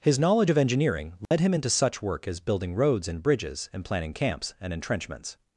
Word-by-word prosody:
His 150 -3 +5
knowledge 190 +5 +5
of 165 - +4
engineering 125 - +2
led 165 +1 +1
him 190 +1 +4
into 150 -7 0
such - - +3
work - - -5
as 85 -2 -5
building 95 -1 -3
roads 125 - +2
and 85 -1 -7
bridges - - -1
and 95 - -8
planning 85 -4 -4
camps - - -3
and 90 -1 -8
entrenchments. 80 -3 -6
110 Hz, 205 wpm, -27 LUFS, -, -, His